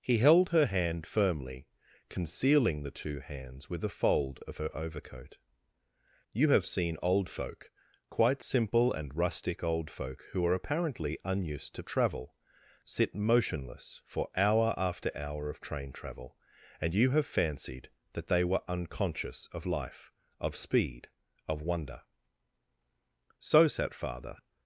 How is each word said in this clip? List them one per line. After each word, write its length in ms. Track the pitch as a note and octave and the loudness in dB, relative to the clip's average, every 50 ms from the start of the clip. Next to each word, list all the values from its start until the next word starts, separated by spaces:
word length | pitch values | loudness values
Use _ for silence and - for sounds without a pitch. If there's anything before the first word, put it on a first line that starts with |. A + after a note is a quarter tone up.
He 160 | _ - B2 | _ 2 2
held 320 | G#2+ A2+ C#3+ E3 F3+ F#3 - | 6 6 8 8 6 6 4
her 160 | E3+ E3 D3 | 4 2 4
hand 400 | G#2 F#2+ F#2 F2 E2+ E2 E2+ D#2 | 4 2 0 0 2 0 -2 -6
firmly, 600 | - - G#2+ G2+ F#2+ E2+ D2 C2 C2 B1+ C2 - _ _ _ _ _ _ _ _ _ | -2 2 2 2 2 2 -2 -4 -6 -8 -10 -14 _ _ _ _ _ _ _ _ _
concealing 720 | - F#2+ F2 E2 - - C3 C3+ D3 D3 B2 F#2 D2+ D2 | -4 -4 -4 -2 -2 0 2 4 4 4 4 2 0 -2
the 100 | D2 C#2 | -6 -8
two 280 | - - - D#2 D2 C#2 | -8 -6 -6 -4 -6 -6
hands 500 | - - D2 C2+ C2 B1+ B1+ C2+ - - | -6 -8 -8 -8 -8 -10 -12 -14 -8 -6
with 140 | F2 E2+ G#2 | -4 -4 -4
a 60 | G2+ | -6
fold 500 | - - - G#2+ F2+ D2+ C#2+ C2+ C2+ - - | -2 2 2 4 4 4 2 0 -6 -10 -10
of 100 | - - | -10 -6
her 200 | - D#2 D#2 - | -4 -4 -4 -4
overcoat... 640 | C#2+ D#2+ E2 D#2 D2+ - - - B1 B1+ C#2 - _ _ _ _ _ _ _ _ _ _ _ _ _ _ _ _ _ _ _ | -4 -6 -4 -6 -8 -10 -10 -14 -14 -14 -14 -18 _ _ _ _ _ _ _ _ _ _ _ _ _ _ _ _ _ _ _
You 200 | _ A2 C#3 D3 | _ 2 4 6
have 160 | C#3 G#2 - | 6 4 4
seen 300 | - - G2 F2 E2+ E2 - | 2 0 0 0 0 0 0
old 260 | - F2+ F#2 G2+ F#2+ | 2 4 4 4 2
folk, 440 | - - - C2 B1 - _ - - _ _ _ _ _ _ _ _ | 0 -4 -6 -6 -6 -8 _ -20 -20 _ _ _ _ _ _ _ _
quite 320 | - - A2 B2 C#3 - - | 0 2 4 4 2 0 -2
simple 500 | - - B2 A2+ G#2 - A#2 A#2+ B2 - | 2 2 2 2 4 2 2 4 4 2
and 220 | - D2+ C#2 C#2 | -2 -4 -4 0
rustic 480 | D#2+ F2 F2 - - - F2 E2+ - - | 0 0 2 0 -2 -2 -4 -4 -2 -2
old 260 | E2 E2 E2 D#2+ D#2 | 0 0 -2 -2 -6
folk 380 | - - C#2 C2 C#2 - - - | -6 -6 -6 -6 -6 -10 -14 -6
who 140 | - F#2+ F2 | -2 0 2
are 80 | E2+ F2+ | 2 2
apparently 640 | F#2 - - D3 E3 F3 D#3 A#2+ - D#2 D2 D#2 - - | 0 0 -2 -2 -2 -2 -2 -2 -2 -4 -4 -4 -4 -2
unused 480 | F#2+ F#2+ G2 F#2 D#2 D2 C#2+ - - - | -2 -2 0 0 -2 -4 -6 -8 -8 -10
to 80 | - E2+ | -10 -10
travel, 520 | - - C3 B2 G#2 D#2 B1+ B1+ - _ _ _ _ _ _ _ _ _ _ _ | -2 0 2 2 2 0 -4 -8 -10 _ _ _ _ _ _ _ _ _ _ _
sit 300 | - - - A#2 - - | -6 0 0 0 0 2
motionless 880 | G2+ G#2 A2 A#2 B2 A2+ - - D2 C2+ B1+ A1+ - - - - - _ | -2 2 4 4 4 4 0 -4 -4 -4 -8 -10 -10 -8 -8 -8 -8 _
for 240 | _ - D#2+ D2 - - | _ -4 -4 -4 -2 0
hour 380 | F#2 G2 G#2 A2 A2+ A2+ A2+ - | 2 2 4 4 4 2 2 0
after 340 | - F#2 F2+ F2 - - - - | 0 -2 -2 -2 -2 -6 -6 -4
hour 320 | - D2 D2 D2 D2+ D2 D2 | -4 -6 -4 -4 -4 -4 -6
of 100 | C#2+ - | -6 -8
train 320 | - - - C#2+ C#2 C#2 | -8 -6 -6 -6 -6 -8
travel, 460 | C#2 - - C#2 A#1+ B1 B1+ A#1+ _ _ _ _ _ _ - - - _ | -10 -10 -10 -10 -10 -10 -14 -14 _ _ _ _ _ _ -20 -20 -8 _
and 140 | E2+ E2 D#2+ | -2 0 2
you 180 | G2+ A#2+ C3 | 2 2 4
have 140 | C3+ D#3 C#3+ | 2 0 0
fancied 640 | - - - F2 D#2 D2 - - - C2 C2 - - _ _ _ _ - | 0 0 0 0 0 0 -4 -6 -8 -8 -10 -12 -16 _ _ _ _ -8
that 140 | E2+ D#2+ | -8 -2
they 160 | - F#2 F2+ F2+ | 2 2 2 4
were 180 | F2 F#2 - _ - | 2 0 -2 _ -2
unconscious 800 | F2+ F2+ F2 - - - G#2 F2 D#2 - - - - - - - - | -4 -4 -4 -6 -2 -2 -2 -2 -2 -4 -8 -8 -8 -10 -12 -8 -8
of 120 | E2+ E2 | -6 -2
life, 460 | F#2 E2 D2 C2 B1 - - - - _ _ _ _ _ _ | -2 -2 -2 -2 -6 -10 -16 -20 -20 _ _ _ _ _ _
of 160 | - D#2+ - | -4 -2 -2
speed, 540 | - - - - B2 F2+ C#2 A#1+ A#1+ - _ _ _ _ _ _ _ _ | -2 -4 2 2 2 2 0 -4 -12 -16 _ _ _ _ _ _ _ _
of 160 | - D#2+ D2+ D#2 | -4 -4 -2 0
wonder? 400 | E2 F2 E2+ D2+ B1+ A#1+ B1+ _ _ _ _ _ _ _ _ _ _ _ _ _ _ _ _ _ _ _ _ _ _ _ _ _ _ _ _ | -2 -2 -2 -2 -6 -10 -14 _ _ _ _ _ _ _ _ _ _ _ _ _ _ _ _ _ _ _ _ _ _ _ _ _ _ _ _
So 300 | - - - D#3 E3 D3+ | 0 4 6 6 6 6
sat 260 | - - D2+ - - | 2 -2 -2 -4 -4
Father 440 | - - C2+ A#1+ B1 B1 A1 G1+ - _ _ _ _ _ | -6 -6 -6 -6 -8 -10 -10 -12 -14 _ _ _ _ _